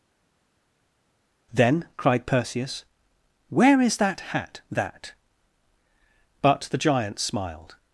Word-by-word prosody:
Then 150 +7 +3
cried 125 -1 +1
Perseus, 125 0 -3 0.7
"Where 270 0 +6
is 235 -4 +2
that 195 -5 0
hat, - - -7
that?" - - -6 1.3
But 140 0 +3
the 145 - -2
giant 130 -7 0
smiled. 80 -4 -5
130 Hz, 90 wpm, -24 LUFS, 120-170 Hz, 1.3 s, Where